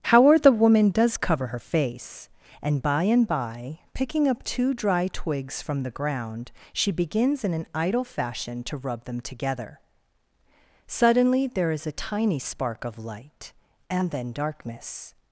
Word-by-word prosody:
However 270 +7 +8
the 285 -2 +9
woman 220 -2 +6
does 225 +4 +2
cover 150 -7 0
her 120 0 -7
face 125 -5 -4 0.3
and 145 -1 -1
by 145 +3 +1
and 230 +4 +4
by, 130 - -5
picking 295 +3 0
up 255 -3 -1
two 260 +2 0
dry 190 -6 0
twigs 140 -5 -5
from 140 -2 -4
the 130 - -5
ground, 120 -4 -5 0.2
she 200 - +1
begins 220 - 0
in 185 -4 0
an 160 0 -4
idle 185 +11 0
fashion 120 - -6
to 150 - -6
rub 125 -4 -7
them 120 -1 -7
together. 130 -2 -6 1.1
Suddenly 250 +3 +4
there 185 -9 -1
is 155 0 -4
a 155 - -3
tiny 205 -2 -2
spark 125 -3 -5
of 120 -2 -8
light 115 +6 -13 0.4
and 185 -1 -1
then 125 -5 -6
darkness. 135 -4 -7
155 Hz, 155 wpm, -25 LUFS, -, 1.1 s, the